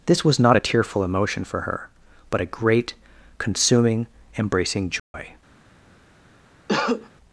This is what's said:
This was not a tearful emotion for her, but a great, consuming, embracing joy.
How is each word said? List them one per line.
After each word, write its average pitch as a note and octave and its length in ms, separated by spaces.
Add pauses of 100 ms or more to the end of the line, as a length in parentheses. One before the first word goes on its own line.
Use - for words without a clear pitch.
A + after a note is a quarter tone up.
This E3+ 180
was D3+ 140
not A#2+ 180
a G#2+ 60
tearful G#2+ 440
emotion F#2+ 400
for F2+ 180
her, - 280 (400)
but G2 120
a F2+ 40
great, A2+ 480 (440)
consuming, A#2 680 (280)
embracing F#2+ 540
joy. - 460 (2000)